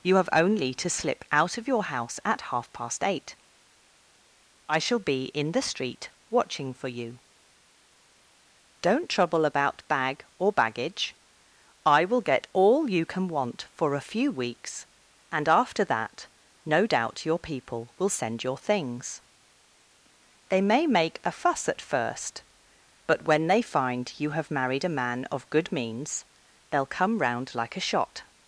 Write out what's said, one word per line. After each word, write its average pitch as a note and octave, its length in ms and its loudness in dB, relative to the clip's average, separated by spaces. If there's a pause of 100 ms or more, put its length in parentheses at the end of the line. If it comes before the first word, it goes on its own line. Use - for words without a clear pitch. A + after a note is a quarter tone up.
You F3+ 120 6
have F#3 180 6
only E3 420 4
to - 140 -4
slip - 420 -2
out D3+ 260 2
of A3+ 100 -8
your A#3+ 160 2
house C3 420 -6
at - 240 -2
half A#2+ 240 -4
past - 300 -6
eight. F#3 320 -4 (1300)
I D#3 120 2
shall A#3 200 0
be C3+ 260 0
in D3+ 260 -4
the A#3+ 100 0
street - 480 -8 (200)
watching C#3+ 440 -2
for - 140 -8
you. A#2+ 320 -8 (1600)
Don't B3+ 280 2
trouble E3 360 2
about C#3+ 440 0
bag C3+ 340 -2 (140)
or G3+ 160 2
baggage. A#2+ 640 -2 (680)
I D#3 200 6
will A#3+ 160 0
get - 320 0
all A#3 360 4
you E3+ 160 2
can F#3 220 -4
want C3+ 460 -4
for D3 200 0
a C#3+ 80 -2
few B3 300 -2
weeks, B2 540 -8 (460)
and D3+ 180 0
after G#3 360 4
that A2+ 420 -4 (380)
no D#3+ 220 4
doubt A#2 380 0
your E3 140 0
people A#2+ 580 -8
will G3 140 0
send A2+ 320 -4
your C3 140 -2
things. C3 640 -4 (1300)
They F#3+ 120 2
may A#3 260 4
make E3+ 380 2
a F3 60 2
fuss - 360 -2
at - 140 -4
first; - 600 -4 (640)
but D3+ 200 0
when D#3+ 240 2
they G#3 120 4
find B2 560 -2
you D3 140 -2
have D#3 200 -4
married C3 340 0
a E3+ 100 -2
man B2 300 -4
of - 240 -8
good E3 240 0
means A#2+ 520 -6 (460)
they'll C#3 220 0
come G#3 260 0
round B2 340 -2
like A#2 220 -4
a - 120 -6
shot." - 360 -2 (240)